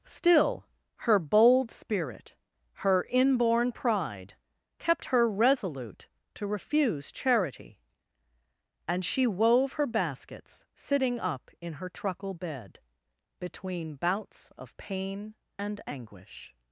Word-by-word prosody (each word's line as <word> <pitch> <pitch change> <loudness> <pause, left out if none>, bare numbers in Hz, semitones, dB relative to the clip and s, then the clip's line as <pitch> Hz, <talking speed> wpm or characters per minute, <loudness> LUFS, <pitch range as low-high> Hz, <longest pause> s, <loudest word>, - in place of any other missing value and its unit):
Still, 345 +7 +3 0.3
her 215 -4 +3
bold 230 - +5
spirit, 165 - -5 0.4
her 190 -2 +2
inborn 245 -2 +3
pride, 160 - -2 0.4
kept 335 0 +1
her 235 -2 +3
resolute 195 - 0 0.3
to 205 - -6
refuse 210 - -1
charity; 225 - -1 1.1
and 180 +1 -1
she 260 +7 +2
wove 235 +6 +3
her 295 -1 -1
baskets 180 - -5
sitting 260 -4 0
up 160 -9 -4
in 170 -2 -7
her 180 +5 -8
truckle 195 +1 -5
bed, 150 - -9 0.6
between 175 -3 -6
bouts 180 +8 -3
of - - -15
pain 195 +2 -6 0.2
and 205 0 -5
anguish. 100 - -11
200 Hz, 110 wpm, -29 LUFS, 170-240 Hz, 1.1 s, bold